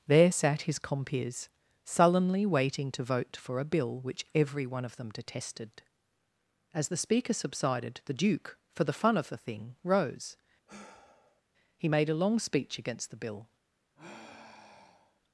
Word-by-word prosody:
There 165 +4 +10
sat 155 -4 +2
his 155 -3 -2
compeers, 135 -4 -4 0.3
sullenly 185 +3 +5
waiting 140 -5 +1
to 135 - -4
vote 125 0 -2
for 125 0 -6
a 135 - -2
bill 125 -7 -1
which 130 0 -6
every 145 -3 +2
one 125 0 -5
of 115 - -11
them 115 -5 -10
detested. - - -10 0.9
As 150 -2 0
the 180 - -4
speaker 235 +7 +2
subsided, 125 - -2
the 145 - -4
Duke, 200 +10 0
for 170 - +1
the 150 - 0
fun 220 +8 +4
of - - -1
the - - -8
thing, 120 +1 -11
rose. 190 +2 0 1.4
He 170 - -1
made 150 0 +3
a - - +3
long 200 +8 +2
speech 150 -9 -1
against 125 -2 -6
the - - -15
bill. 110 -1 -10
145 Hz, 150 wpm, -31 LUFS, 125-175 Hz, 1.4 s, There